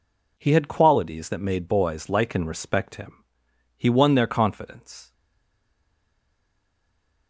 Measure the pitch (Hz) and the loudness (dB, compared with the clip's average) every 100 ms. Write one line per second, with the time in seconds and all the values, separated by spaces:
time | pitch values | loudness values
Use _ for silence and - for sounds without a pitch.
0 | _ _ _ _ 143 160 143 - 160 135 | _ _ _ _ 2 2 0 4 4 4
1 | 80 80 80 87 98 92 85 104 87 78 | 0 -10 -8 -6 -4 -4 0 0 0 -4
2 | - 101 117 98 80 82 - 98 - - | -4 -2 0 -4 -4 -8 -4 -4 -4 -14
3 | - _ _ _ _ _ _ _ 120 120 | -16 _ _ _ _ _ _ _ 0 4
4 | 143 135 117 - 107 - - - - - | 4 4 0 0 0 -2 -18 -18 -20 -20
5 | - _ _ _ _ _ _ _ _ _ | -20 _ _ _ _ _ _ _ _ _
6 | _ _ _ _ _ _ _ _ _ _ | _ _ _ _ _ _ _ _ _ _
7 | _ _ | _ _